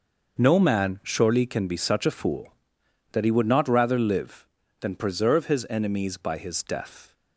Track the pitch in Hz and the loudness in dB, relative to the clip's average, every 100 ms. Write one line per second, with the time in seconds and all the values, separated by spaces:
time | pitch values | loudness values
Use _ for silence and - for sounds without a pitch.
0 | _ _ _ - 123 185 175 110 95 95 | _ _ _ 2 4 6 4 2 0 -4
1 | - - 110 120 123 117 95 87 - 104 | -8 2 2 2 0 -2 -4 -4 -2 -2
2 | 156 - 90 67 - _ _ _ _ _ | -2 -2 -4 -4 -10 _ _ _ _ _
3 | _ 110 107 113 110 135 151 120 120 123 | _ -2 0 2 2 2 2 2 2 0
4 | 110 92 65 - _ _ _ _ 104 92 | 0 0 -4 -16 _ _ _ _ -8 -4
5 | 101 92 110 156 - 143 113 110 107 101 | -6 0 2 2 0 -4 -2 -4 -2 -2
6 | 98 - - 80 92 82 - 69 - - | -4 -6 -8 -6 -8 -10 -6 -8 -8 -18
7 | - _ _ | -20 _ _